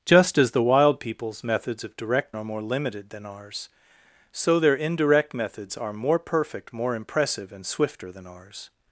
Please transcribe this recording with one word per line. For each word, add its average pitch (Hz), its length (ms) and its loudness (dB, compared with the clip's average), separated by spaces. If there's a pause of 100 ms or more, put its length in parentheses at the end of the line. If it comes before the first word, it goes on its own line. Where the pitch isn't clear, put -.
Just 180 320 6
as 131 140 4
the 123 120 2
wild 139 360 4
people's 113 440 -10
methods 113 400 -2
of 110 120 -12
direct 117 400 -2
are 110 80 -8
more 110 180 -8
limited 110 480 -6
than 104 160 -14
ours, 101 440 -14 (600)
so 170 280 2
their 151 160 6
indirect 151 580 2
methods 107 420 -6
are 110 180 -6
more 131 260 0
perfect, 151 520 -4
more 120 240 -4
impressive, 110 560 -4
and 98 140 -16
swifter - 460 -4
than 92 140 -18
ours. 90 440 -18 (220)